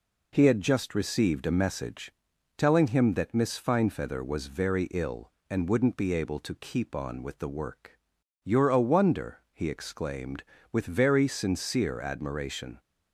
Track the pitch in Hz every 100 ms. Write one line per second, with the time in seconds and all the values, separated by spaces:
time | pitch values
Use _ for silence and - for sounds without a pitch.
0 | _ _ _ - 143 110 87 131 - 104
1 | 92 - 104 71 80 87 95 - 62 -
2 | - _ _ _ _ - 147 160 143 131
3 | 123 95 82 117 113 - - 120 110 -
4 | 71 65 64 76 71 71 95 92 90 90
5 | 76 60 58 _ _ 98 85 117 123 -
6 | 95 85 73 73 - 85 - 127 113 73
7 | 67 62 65 - 73 71 69 - - _
8 | _ _ _ _ 95 120 139 127 120 170
9 | 196 92 58 - _ _ 80 67 - -
10 | 78 69 65 - - - _ 113 98 87
11 | 131 139 139 - 101 90 - 131 87 62
12 | 69 65 71 73 69 - 62 62 _ _
13 | _